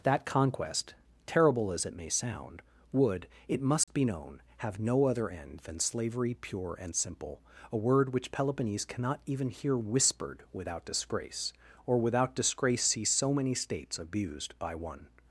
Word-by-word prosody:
That 135 +2 +3
conquest, 135 -2 0 0.3
terrible 130 - +5
as 85 - -1
it - - -8
may - - -11
sound, - - -2 0.3
would, 95 -10 +2 0.2
it 125 - -1
must 150 +4 +3
be 140 - +2
known, 75 - -3 0.2
have 105 -1 -6
no 125 +5 +4
other 120 -5 +1
end 75 -5 -13
than 80 0 -11
slavery 115 +5 0
pure 90 -7 -7
and 90 -3 -10
simple; - - -3 0.3
a - - -1
word 130 +4 +4
which 125 0 -2
Peloponnese 135 -7 -1
cannot 125 +4 -4
even 135 -2 -2
hear 135 +1 -1
whispered 125 +4 +3
without 90 -3 -8
disgrace, - - -3 0.3
or 125 -1 +3
without 125 +2 +2
disgrace 125 -1 +2
see 110 - +4
so 135 +6 +5
many 135 -2 +1
states 125 - -4
abused 85 -2 -6
by 85 - -6
one. 80 -2 -10
120 Hz, 160 wpm, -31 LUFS, 95-135 Hz, 0.3 s, terrible